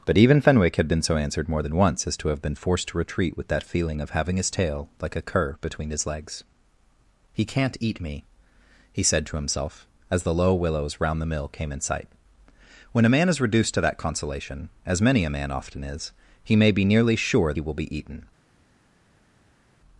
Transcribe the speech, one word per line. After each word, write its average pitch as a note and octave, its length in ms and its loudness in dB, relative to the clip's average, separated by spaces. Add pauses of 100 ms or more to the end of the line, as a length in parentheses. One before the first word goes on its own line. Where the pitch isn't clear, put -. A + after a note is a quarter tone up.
But E2 120 4
even C3 240 8
Fenwick G#2+ 360 6
had D#2+ 100 2
been D#2+ 160 0
so E2+ 120 0
answered D2+ 340 -2
more D#2+ 120 -2
than D2+ 160 -4
once F#2 320 2
as - 100 -6
to D#2+ 120 -4
have D2+ 120 -4
been D2 140 -4
forced - 340 -2
to - 80 -6
retreat E2+ 380 -2
with C2+ 140 -8
that D2 140 -2
feeling D#2+ 360 -4
of C#2+ 120 -8
having F2 260 -2
his F2+ 120 -4
tail, D2 400 -4 (120)
like - 140 -6
a E2+ 60 -4
cur, D2 400 -2
between D#2 280 -6
his D2+ 160 -4
legs. D#2 400 -10 (880)
"He A2 100 -2
can't C3+ 380 -2
eat A2 180 -4
me," D2 260 -8 (680)
he G2 100 -4
said D#2 240 0
to - 80 -8
himself, D2 500 -6 (240)
as F#2 140 0
the E2+ 100 0
low F2+ 200 4
willows D#2+ 480 -2
round D#2+ 200 0
the D#2+ 40 -2
mill D2+ 240 -4
came D2 240 -8
in C#2 80 -8
sight. - 260 -6 (840)
When A2+ 120 6
a A2+ 40 6
man D3+ 180 4
is D#3+ 140 0
reduced A2 320 2
to F#2+ 80 0
that D#2 160 0
consolation, D2 720 -6 (160)
as F2 160 0
many A#2 240 4
a D2+ 40 -2
man C#2+ 220 -4
often C#2 320 -8
is, C#2+ 300 -10 (300)
he A2+ 120 2
may G#2+ 160 6
be G2 140 2
nearly A2+ 320 4
sure E2 360 0
he D#2+ 80 -4
will D2+ 140 -6
be D#2+ 200 -6
eaten. - 320 -10 (1700)